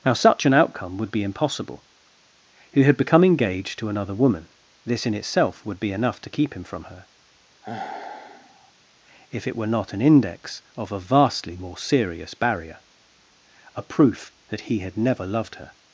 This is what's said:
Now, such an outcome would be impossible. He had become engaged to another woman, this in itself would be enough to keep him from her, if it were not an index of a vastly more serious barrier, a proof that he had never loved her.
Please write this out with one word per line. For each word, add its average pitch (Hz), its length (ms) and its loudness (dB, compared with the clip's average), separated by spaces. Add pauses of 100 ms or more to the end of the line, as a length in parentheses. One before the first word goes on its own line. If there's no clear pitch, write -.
Now, 127 80 4
such - 320 4
an 135 80 6
outcome 95 440 2
would 104 140 -4
be 107 120 -2
impossible. - 600 -6 (880)
He 139 120 4
had 139 140 6
become 165 260 6
engaged 117 560 2
to 110 100 -6
another 101 260 -6
woman, 101 320 2 (380)
this 117 200 -4
in 117 80 0
itself 110 520 -2
would 98 140 -8
be 107 120 -2
enough 107 300 -2
to - 80 -16
keep 147 260 -4
him 90 80 -10
from 87 220 -12
her, 92 200 -20 (2250)
if 117 160 -8
it 113 100 -6
were 113 100 -4
not 110 260 -2
an 101 80 -4
index 123 600 4 (160)
of 104 140 -8
a 101 80 -6
vastly 95 580 0
more 90 200 -12
serious 87 560 -2
barrier, 85 460 -4 (960)
a - 60 -8
proof - 500 2 (180)
that 107 120 -8
he 113 180 -4
had 92 180 -8
never 113 280 0
loved 101 300 -6
her. - 180 -20 (220)